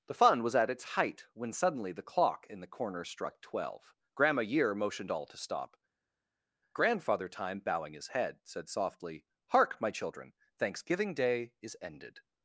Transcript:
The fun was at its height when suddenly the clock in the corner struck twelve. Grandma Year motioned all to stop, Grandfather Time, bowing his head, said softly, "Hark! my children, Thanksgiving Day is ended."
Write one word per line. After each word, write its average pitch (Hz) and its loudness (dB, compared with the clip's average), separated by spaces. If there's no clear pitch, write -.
The 135 -6
fun 170 8
was 117 2
at 117 6
its 127 -6
height - -2
when 117 -6
suddenly 120 0
the 92 -8
clock - 0
in 101 -12
the 90 -12
corner 92 -6
struck - -8
twelve. 73 -6
Grandma 143 2
Year 113 2
motioned 101 -4
all 78 -4
to - -18
stop, - -8
Grandfather 147 2
Time, 98 -6
bowing 82 -2
his 73 -14
head, - -4
said - -10
softly, 87 -4
"Hark! - 4
my 113 2
children, 78 -6
Thanksgiving 175 -2
Day 123 0
is - -12
ended." 76 -14